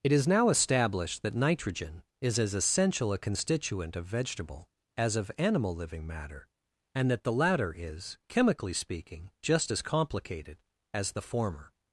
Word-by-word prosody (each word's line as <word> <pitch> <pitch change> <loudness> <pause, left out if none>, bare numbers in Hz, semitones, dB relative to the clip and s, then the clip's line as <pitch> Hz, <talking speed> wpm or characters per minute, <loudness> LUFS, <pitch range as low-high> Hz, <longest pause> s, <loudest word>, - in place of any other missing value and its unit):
It 140 - +3
is 145 +1 +5
now 220 +5 +6
established 115 - +3
that 110 +1 -3
nitrogen 100 - -1 0.2
is 120 -2 +1
as 105 -3 0
essential 125 - +3
a 95 - -3
constituent 100 - -2
of 85 -1 -6
vegetable 115 - -5 0.3
as 115 -1 +1
of 110 -3 -2
animal 155 - +1
living 80 -1 -9
matter 75 -3 -11 0.5
and 130 -1 +2
that 120 -4 -1
the 120 - 0
latter 170 +10 +2
is, 85 +3 -10
chemically 210 - +2
speaking, 90 +1 -6
just 160 +1 +3
as - - 0
complicated 95 - -3 0.4
as 100 -2 -1
the 105 - -6
former. 95 -7 -4
105 Hz, 155 wpm, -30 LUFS, 85-140 Hz, 0.5 s, now